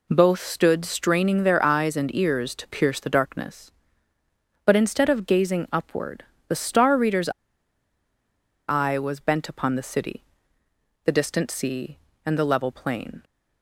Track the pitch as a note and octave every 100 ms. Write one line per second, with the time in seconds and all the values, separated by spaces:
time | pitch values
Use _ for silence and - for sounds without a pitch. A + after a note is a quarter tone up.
0 | _ D#3+ F3+ F#3 - - E3+ E3 E3+ -
1 | - E3+ F#3+ G3 F#3+ F3 D3 D3+ D#3 D3+
2 | C#3 - F3+ C3+ A#2+ - - - D3 C3+
3 | D3 C#3 C3 - - - - _ _ _
4 | _ _ _ _ _ _ - G3+ A3 -
5 | C#4+ B3+ F#3+ F#3 F#3 F#3 - D#3+ - -
6 | - - - _ _ E3 - A3+ B3+ C#4
7 | A#3 F#3+ E3+ - _ _ _ _ _ _
8 | _ _ _ _ _ _ - D3 C#3 C#3
9 | C#3 C#3+ - D#3 - - C3+ B2+ - C#3
10 | - - _ _ _ _ _ _ _ _
11 | - D3+ C#3+ - - - C3 C3 B2+ -
12 | _ _ - D#3 D3 C3+ C3 - - A#2+
13 | - - _ _ _ _